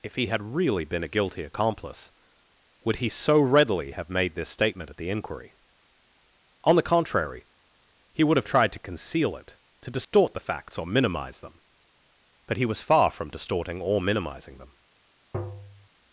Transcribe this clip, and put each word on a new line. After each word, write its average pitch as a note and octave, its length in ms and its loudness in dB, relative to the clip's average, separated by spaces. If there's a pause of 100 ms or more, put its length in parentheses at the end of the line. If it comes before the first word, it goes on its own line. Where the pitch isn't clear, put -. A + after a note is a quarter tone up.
If - 120 -10
he B2 120 0
had G#2+ 280 -4
really B2 300 0
been E2+ 180 -4
a D#2 100 -8
guilty F#2+ 300 -2
accomplice, - 680 -4 (720)
would A2+ 140 0
he A#2 120 -2
so D3+ 300 4
readily B2 520 4
have E2+ 180 -10
made F#2 260 0
this E2 140 -4
statement G2 400 -2
at C#2+ 80 -18
the E2+ 120 -6
inquiry? F2+ 440 -8 (1080)
On E3 120 6
the E3+ 60 6
contrary, F2 640 0 (640)
he - 120 2
would D3+ 140 6
have B2+ 80 0
tried A2+ 260 4
to - 80 -12
conceal G#2 560 -4
it, - 220 -18 (240)
to B2+ 100 -12
distort C3 420 2
the - 60 -8
facts - 400 -8
or E2+ 80 -6
minimize F2 560 0
them. - 200 -18 (840)
But A2 120 -4
he B2 80 0
was A2 160 -4
far C3+ 300 4
from D#2 200 -10
distorting F2 500 -6
or F#2+ 200 0
minimizing D2+ 580 -4
them. C2+ 180 -20 (1400)